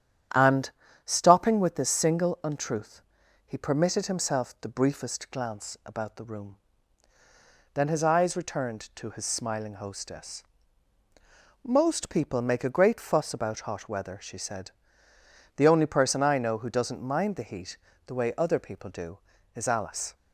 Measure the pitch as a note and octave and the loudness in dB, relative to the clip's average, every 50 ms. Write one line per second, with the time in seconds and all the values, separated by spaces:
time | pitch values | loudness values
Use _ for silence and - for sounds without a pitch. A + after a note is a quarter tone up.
0 | _ _ _ _ _ _ - B2+ C3+ C3+ C3+ C3+ C3 - _ _ _ - - _ | _ _ _ _ _ _ 4 6 6 6 6 4 0 -4 _ _ _ -20 -20 _
1 | _ - - - - F3 F3 F3+ - A3+ A3+ G#3 F#3+ E3+ - - C3 - - - | _ -4 -4 4 10 10 10 10 8 2 2 2 2 0 0 -2 -2 -2 0 2
2 | - D#3+ D#3+ E3+ F3+ F3 E3+ _ - D#3 D3 - - - C3+ G#2+ G#2 - - - | 2 2 2 2 0 -2 -2 _ -6 -6 -6 -6 -4 -4 -4 -6 -6 -10 -20 -20
3 | _ _ _ _ _ _ _ _ _ _ - - - - C#3 D3 E3+ F3+ - G#3 | _ _ _ _ _ _ _ _ _ _ -10 -8 -2 0 2 2 2 2 0 -2
4 | G3 - F#3 F#3 - - D3 C3 A#2+ - - _ - A2+ A#2 B2 C3 C#3 C#3 - | -2 -2 -4 -4 -2 -2 0 -2 -2 -4 -10 _ -12 -10 0 2 2 2 2 -2
5 | - A#2+ - - - _ - C3+ B2 A#2 G#2+ G#2 - - - - _ - A2 A2+ | -8 -8 -8 -10 -10 _ -8 -6 -6 -6 -6 -10 -12 -14 -16 -16 _ -10 -8 -6
6 | A2 G#2 _ - A2+ G#2 A2 G#2 G2+ G2+ G2 _ _ _ _ _ _ _ _ _ | -6 -6 _ -14 -12 -12 -10 -12 -12 -14 -18 _ _ _ _ _ _ _ _ _
7 | _ _ _ _ _ _ _ - _ _ _ _ _ _ _ C#3+ C#3+ D3 E3 D3+ | _ _ _ _ _ _ _ -20 _ _ _ _ _ _ _ -2 0 0 0 0
8 | D#3+ D#3+ D#3+ F3 F3+ F3 - F3+ E3 - - D3+ C3 A#2+ A2 G#2+ - - _ - | 2 4 4 4 4 2 0 -6 -8 -6 -4 -4 -4 -4 -6 -10 -14 -18 _ -12
9 | - A2 - A2+ G#2+ - - - A#2+ A#2 A2 A2 A2 G#2+ G2+ G2+ G#2 G2+ G2 - | -12 -10 -10 -8 -6 -6 -6 -4 -4 -4 -4 -4 -6 -8 -10 -10 -10 -10 -10 -12
10 | - - F2+ - - - - - _ _ _ _ _ _ _ _ _ _ _ _ | -12 -12 -14 -14 -14 -16 -16 -16 _ _ _ _ _ _ _ _ _ _ _ _
11 | _ _ _ - _ _ _ _ _ _ _ _ _ A#3+ B3 C#4 D#4+ E4+ D#4 - | _ _ _ -20 _ _ _ _ _ _ _ _ _ 2 2 4 4 4 0 -2
12 | - - - E3+ C#3+ _ - B2 A#2+ B2 B2 A#2+ - C3 B2+ - F#3 G#3+ A#3 - | -8 -2 -2 -2 0 _ -2 -2 0 0 0 0 0 -2 4 4 4 4 4 0
13 | - - - D#3 - - - - A2+ A2 A2 - - B2 G#2+ F#2+ - - G#2+ G2 | -4 0 0 0 0 -2 -6 -6 -4 -6 -6 -6 -8 -8 -8 -8 -8 -6 -6 -6
14 | F#2+ F#2 F#2 G2 - - - F#2 - - G#2 F#2+ F#2 - _ _ _ _ _ _ | -6 -8 -12 -14 -14 -16 -12 -12 -10 -10 -10 -12 -12 -14 _ _ _ _ _ _
15 | _ _ _ _ _ _ - - - _ _ - C#3 D#3 E3 D#3+ D#3 D3+ - D3+ | _ _ _ _ _ _ -20 -20 -20 _ _ 6 8 8 8 8 4 2 4 2
16 | C3+ B2 - C3+ C#3 C#3+ C#3+ C3 A#2+ A2+ A2+ G#2+ A2+ A#2 - B2 A#2 - B2 E2 | 2 2 2 2 2 2 2 2 0 -2 -2 -2 -4 -2 -2 -2 -2 -2 -6 -8
17 | A2 C3 C#3 D#3 G3 G#3+ F#3+ - A2 - G#2+ F#2 F2+ - - _ _ _ _ _ | -6 -4 -2 -2 -2 -2 -4 -6 -10 -10 -10 -12 -12 -12 -16 _ _ _ _ _
18 | _ - B2+ B2+ A#2+ A#2 - - E3 E3+ E3 C3+ - - G2+ - - G2+ - - | _ -8 -4 -2 -2 -2 0 -2 0 0 0 -2 -2 -8 -14 -12 -12 -12 -10 -10
19 | F2 E2 F#2+ _ _ _ _ _ _ _ _ A#2+ A2+ B2+ A#2+ A2+ G2 - - - | -10 -10 -12 _ _ _ _ _ _ _ _ -6 -2 0 0 0 -2 -6 -8 -10
20 | - - - _ _ _ | -10 -10 -12 _ _ _